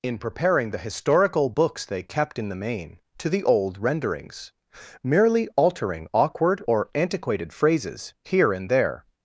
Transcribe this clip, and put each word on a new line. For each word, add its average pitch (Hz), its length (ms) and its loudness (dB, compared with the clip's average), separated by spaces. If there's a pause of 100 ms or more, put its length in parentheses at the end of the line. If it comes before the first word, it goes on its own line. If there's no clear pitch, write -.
In 120 140 -4
preparing 127 540 0
the 92 100 -6
historical 147 680 2
books 151 340 0
they 95 180 -6
kept 151 360 -4
in 107 100 -4
the 95 80 -6
main 95 440 -8 (180)
to - 100 -6
the 185 160 -2
old 98 340 2
renderings, 117 720 -4 (540)
merely 220 540 2
altering 104 560 0
awkward 160 520 2
or 110 280 0
antiquated 147 600 -4
phrases 151 680 0
here 170 300 2
and 95 180 -6
there. 98 360 0 (180)